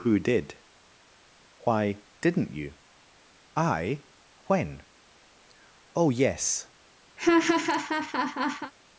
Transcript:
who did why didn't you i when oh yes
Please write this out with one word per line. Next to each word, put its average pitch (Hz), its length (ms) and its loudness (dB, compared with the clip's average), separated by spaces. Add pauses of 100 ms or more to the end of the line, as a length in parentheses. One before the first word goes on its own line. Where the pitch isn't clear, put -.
who 113 140 4
did 95 400 0 (1000)
why 104 440 0 (200)
didn't 147 300 0
you 73 280 -10 (760)
i 131 500 -2 (420)
when 82 340 0 (1120)
oh 165 160 2
yes 117 600 -2 (2250)